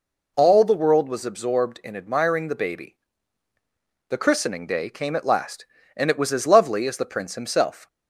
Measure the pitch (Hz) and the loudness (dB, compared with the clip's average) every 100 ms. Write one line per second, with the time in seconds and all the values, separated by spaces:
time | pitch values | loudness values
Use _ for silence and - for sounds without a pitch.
0 | _ _ _ - 156 208 214 190 156 156 | _ _ _ 2 6 6 6 2 4 2
1 | 139 123 120 101 120 127 123 120 123 101 | 2 -6 -8 -6 -2 0 -2 -6 -14 -14
2 | 92 135 165 165 160 147 92 82 71 _ | -6 -2 0 -2 -6 -4 -6 -6 -14 _
3 | _ _ _ _ _ _ _ _ _ _ | _ _ _ _ _ _ _ _ _ _
4 | _ 127 285 302 - 87 87 87 95 - | _ -2 0 0 -4 -8 -6 -6 -6 -8
5 | 143 156 131 107 - - - _ _ - | -8 -6 0 -2 -2 -16 -20 _ _ -6
6 | 147 139 139 135 139 214 156 104 127 - | -4 -2 -2 -2 6 4 6 -4 -4 -6
7 | - - 95 - 120 165 117 - - _ | -6 -6 -8 -10 -4 0 0 -4 -20 _